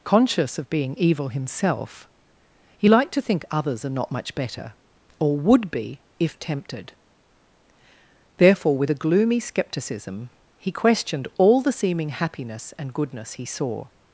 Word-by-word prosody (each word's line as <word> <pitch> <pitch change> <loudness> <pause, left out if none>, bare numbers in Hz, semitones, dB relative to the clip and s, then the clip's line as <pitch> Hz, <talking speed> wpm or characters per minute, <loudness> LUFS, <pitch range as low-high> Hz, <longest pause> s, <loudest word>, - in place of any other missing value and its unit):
Conscious 200 - +3
of 155 -5 -7
being 140 -4 -2
evil 165 -5 +1
himself, 140 +8 -4 0.7
he 210 - +5
liked 225 +5 +6
to 280 - 0
think 200 - -1
others 150 -6 -2
are 140 - -4
not 130 -2 -4
much - - -6
better, - - -7 0.5
or 145 -2 +2
would 210 - +5
be 135 -1 -7 0.2
if 165 -3 -2
tempted. 150 -4 -8 1.4
Therefore, 180 -6 +6
with 140 +2 -1
a - - +3
gloomy 200 - +2
scepticism, 120 - -6 0.3
he 190 - -5
questioned 175 - +1
all 215 +7 +7
the 280 - +1
seeming 175 -9 -2
happiness 135 -9 -7
and 135 -5 -9
goodness 125 -7 -6
he 125 - -11
saw. - - -5
155 Hz, 145 wpm, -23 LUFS, 135-195 Hz, 1.4 s, all